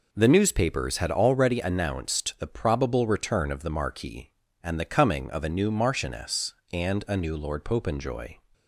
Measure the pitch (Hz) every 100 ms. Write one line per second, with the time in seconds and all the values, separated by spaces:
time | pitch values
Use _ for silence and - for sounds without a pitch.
0 | _ - 113 180 208 - 82 - 64 -
1 | 85 87 117 131 127 120 90 90 82 65
2 | - - - - - - 113 117 131 123
3 | 113 101 - 104 71 69 80 78 69 -
4 | 67 57 - _ _ _ 85 82 - -
5 | 135 71 67 78 80 85 104 107 123 135
6 | 65 57 - - - _ _ 87 87 101
7 | - 98 82 78 73 73 - 117 92 71
8 | 67 58 57 - _ _